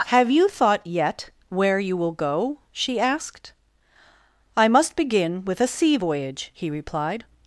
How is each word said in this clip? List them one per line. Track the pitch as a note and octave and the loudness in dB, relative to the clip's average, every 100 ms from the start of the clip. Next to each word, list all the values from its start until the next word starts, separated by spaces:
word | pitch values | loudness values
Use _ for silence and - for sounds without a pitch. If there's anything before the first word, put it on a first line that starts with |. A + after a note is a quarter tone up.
| - | 4
"Have | B3 A#3+ | 2 4
you | D4 G4 | 4 2
thought | - A3+ G#3 E3+ | 2 2 2 -2
yet | F3 D3+ - - _ _ | -2 -2 -4 -18 _ _
where | F#3 G3 G3 | 0 0 0
you | G3 | -2
will | F#3 E3+ | -2 -2
go?" | D#3+ D3 D3+ B3 D4 _ | -2 -2 -2 -2 -6 _
she | - - A#3 | -8 -4 0
asked. | B3 D4+ - - - _ _ _ _ _ _ _ _ _ _ - | 0 -2 -6 -18 -20 _ _ _ _ _ _ _ _ _ _ 2
"I | A3 | 4
must | B3 D#4+ - | 4 2 -2
begin | D4 G#3+ E3 F3+ | 0 0 0 -2
with | F#3+ F#3 | -4 -2
a | B3+ | -2
sea | - D#4+ C#4+ | 2 2 2
voyage," | F3 C#3+ C3+ C3+ - | 0 -2 -4 -10 -14
he | - E3+ | -10 -8
replied. | D3+ D3+ D#3+ D3+ A3 - _ | -8 -6 -6 -4 -6 -12 _